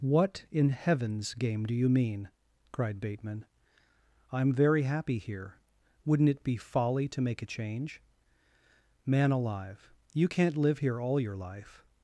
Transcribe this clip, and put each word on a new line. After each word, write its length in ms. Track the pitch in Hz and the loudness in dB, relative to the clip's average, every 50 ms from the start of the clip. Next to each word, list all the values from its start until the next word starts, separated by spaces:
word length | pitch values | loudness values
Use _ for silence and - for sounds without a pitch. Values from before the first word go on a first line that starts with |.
| 135 | 2
"What 420 | 131 143 160 185 196 - - - _ | 2 4 4 2 2 -2 -12 -16 _
in 180 | - 151 143 139 | 2 4 4 4
heaven's 680 | 135 - - 175 170 135 120 110 107 107 104 - - | 2 0 0 0 2 2 0 -4 -4 -4 -6 -8 -4
game 320 | 117 127 117 110 110 110 | -4 -2 -2 -2 -2 -2
do 80 | 110 120 | -2 0
you 120 | 120 123 | 2 2
mean?" 420 | 127 127 131 123 113 104 101 101 - _ _ _ _ _ _ _ _ | 4 4 4 2 0 -2 -6 -10 -12 _ _ _ _ _ _ _ _
cried 280 | - - 123 107 104 98 | -4 -4 -4 -4 -4 -6
Bateman. 460 | 110 107 104 104 - 107 107 110 110 _ _ _ _ _ _ _ _ _ _ _ _ _ _ _ _ _ | -6 -6 -6 -6 -8 -8 -8 -8 -10 _ _ _ _ _ _ _ _ _ _ _ _ _ _ _ _ _
"I'm 200 | - 127 131 139 | -2 2 2 2
very 300 | 131 127 147 147 156 156 | 4 4 4 4 4 2
happy 380 | 139 131 143 156 - - 127 110 | 2 0 -4 -4 -2 -4 -4 -4
here. 400 | - - 104 95 95 98 - _ _ _ _ _ _ _ _ _ _ | -4 -8 -10 -10 -12 -14 -18 _ _ _ _ _ _ _ _ _ _
Wouldn't 220 | 151 151 143 151 | 0 4 4 4
it 160 | 147 139 139 _ | 4 4 2 _
be 140 | 135 123 | -4 -4
folly 500 | 107 - - - 131 120 120 127 139 139 135 | -4 -6 -4 -2 0 0 2 0 -2 -2 -4
to 120 | - 139 | -2 -4
make 220 | 127 123 113 - 113 | -2 -2 -4 -6 -8
a 20 | |
change?" 560 | - - - 113 107 107 120 147 151 - - _ _ _ _ _ _ _ _ _ _ _ _ _ _ _ _ _ _ _ _ _ | -10 -8 -8 -6 -6 -6 -6 -8 -8 -10 -16 _ _ _ _ _ _ _ _ _ _ _ _ _ _ _ _ _ _ _ _ _
"Man 260 | 131 135 135 143 139 | 0 2 2 4 2
alive, 600 | 135 127 123 113 104 98 95 95 101 - - - - _ _ _ | 2 0 0 -2 -4 -6 -8 -12 -16 -18 -20 -20 -20 _ _ _
you 160 | - 151 170 | 0 0 0
can't 300 | 180 - 180 180 175 143 | 2 4 2 2 2 2
live 240 | 151 147 147 151 - | 2 2 2 2 2
here 220 | 143 131 117 120 | -2 -2 -2 -2
all 180 | 120 123 139 143 | -2 0 0 0
your 160 | 127 107 98 | 0 -2 -6
life. 480 | 95 92 90 95 104 104 - - - _ _ _ _ | -8 -10 -10 -12 -14 -16 -18 -20 -20 _ _ _ _